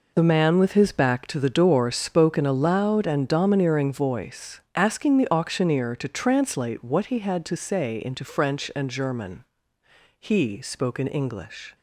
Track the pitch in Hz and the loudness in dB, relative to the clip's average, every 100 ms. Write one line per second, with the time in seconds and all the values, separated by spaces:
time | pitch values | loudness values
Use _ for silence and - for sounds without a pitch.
0 | _ - 165 160 156 180 190 202 202 - | _ 2 4 4 4 4 4 4 2 4
1 | 131 123 - 147 131 139 180 135 120 - | 0 0 -4 -2 0 4 4 4 2 -4
2 | - 170 160 160 139 131 160 185 208 214 | 0 4 4 4 0 2 2 2 2 0
3 | 202 147 135 160 196 202 175 151 139 131 | 0 -2 0 2 4 4 4 2 0 0
4 | 139 120 135 - - - _ - 208 - | -2 -2 -6 -14 -18 -20 _ -2 -2 0
5 | 294 269 254 160 165 - 175 139 120 120 | 2 2 4 0 -2 0 2 2 -2 -6
6 | - - 254 262 269 - 120 113 120 151 | -8 -4 0 0 0 -4 -6 -6 -2 -2
7 | - 247 196 180 160 170 - 196 123 113 | -2 -6 -2 -4 -4 -8 -4 -4 -2 -4
8 | 123 165 135 - 143 139 - 143 135 127 | -8 -10 -6 -2 -2 -2 -6 -6 -6 -4
9 | 135 120 98 92 - _ _ _ _ _ | -4 -4 -8 -12 -18 _ _ _ _ _
10 | _ _ - 208 123 101 - - 127 - | _ _ -2 0 0 -4 -12 -4 -4 -2
11 | 131 151 135 101 - - - _ | -4 -2 -4 -6 -12 -16 -18 _